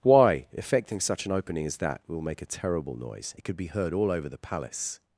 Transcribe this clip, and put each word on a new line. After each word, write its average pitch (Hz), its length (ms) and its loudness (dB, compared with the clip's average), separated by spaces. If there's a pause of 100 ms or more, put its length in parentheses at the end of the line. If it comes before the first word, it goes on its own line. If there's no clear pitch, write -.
"Why, 123 480 8
effecting 113 480 -2
such - 280 -2
an 98 40 -4
opening 87 360 -2
as 73 100 -6
that 78 300 -2
will 80 160 -6
make 80 180 -6
a - 60 -12
terrible 78 480 -4
noise: 58 400 -12
it - 80 -20
could 92 140 -6
be 87 100 -6
heard 85 260 -2
all 98 200 2
over 76 160 -4
the 65 80 -10
palace." - 640 -8 (160)